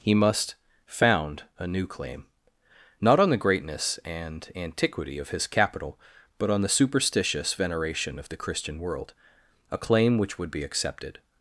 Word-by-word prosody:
He 105 -1 +4
must 105 +1 +3 0.3
found 75 -1 +2 0.2
a 90 - -6
new 95 +1 -2
claim, - - -11 0.8
not 115 - +7
on 200 -4 +6
the 135 - +4
greatness 95 -7 0
and 80 -1 -9
antiquity 80 -5 -4
of 70 -1 -9
his - - -1
capital, - - 0 0.4
but 105 0 -1
on 100 -1 +2
the 100 - 0
superstitious 135 +1 +3
veneration 80 -3 -3
of - - -14
the - - -10
Christian 75 +1 -6
world, 90 +1 -7 0.6
a - - -4
claim 115 +1 +4
which 100 -1 -2
would 90 -3 -7
be 75 - -6
accepted. 70 - -4
90 Hz, 160 wpm, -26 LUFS, 80-105 Hz, 0.8 s, not